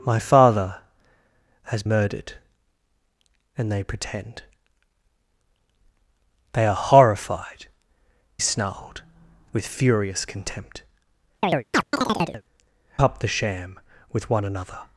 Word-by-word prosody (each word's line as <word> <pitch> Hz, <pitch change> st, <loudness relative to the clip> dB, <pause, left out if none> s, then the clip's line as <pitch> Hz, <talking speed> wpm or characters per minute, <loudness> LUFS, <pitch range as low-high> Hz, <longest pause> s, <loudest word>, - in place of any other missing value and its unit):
"My 120 Hz, -3 st, +1 dB
father 110 Hz, -7 st, +5 dB, 0.9 s
has 110 Hz, -3 st, -5 dB
murdered 105 Hz, -2 st, -1 dB, 1.2 s
and 110 Hz, -4 st, -4 dB
they 100 Hz, -1 st, -2 dB
pretend 95 Hz, -, -9 dB, 2.1 s
they 110 Hz, -, +2 dB
are 105 Hz, -2 st, +1 dB
horrified," 130 Hz, -5 st, +4 dB, 0.7 s
snarled, -, -, -2 dB, 0.5 s
with 110 Hz, -2 st, -3 dB
furious 105 Hz, -7 st, 0 dB
contempt. 100 Hz, -1 st, -11 dB, 2.2 s
"Up -, -, +3 dB
the -, -, -2 dB
sham 95 Hz, -3 st, -4 dB, 0.3 s
with -, -, -5 dB
one 110 Hz, -4 st, 0 dB
another. 95 Hz, -2 st, -9 dB
105 Hz, 80 wpm, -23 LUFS, 100-115 Hz, 2.2 s, father